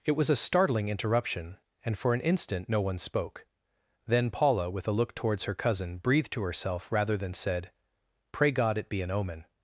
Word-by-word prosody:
It 150 - +2
was 155 +1 +3
a 150 - +5
startling 125 - +3
interruption 105 -5 -2 0.3
and 110 -3 -2
for 120 +5 +1
an 120 - -1
instant 115 - 0
no 110 -2 +2
one 95 -2 -3
spoke, 90 - -3 0.6
then 120 +1 +2
Paula 115 -7 +2
with 95 +2 -7
a - - +2
look 115 +3 0
towards 105 -4 0
her 100 - -3
cousin 95 -5 -1
breathed 130 - +2
to 120 - -3
herself 90 +1 -2
rather 105 -1 +1
than 95 -2 -6
said, 90 -1 0 0.6
"Pray 150 0 +3
God 115 -5 +1
it 110 - -6
be 100 -3 -3
an 90 - -5
omen!" 90 -5 -4
105 Hz, 200 wpm, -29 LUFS, 95-120 Hz, 0.6 s, a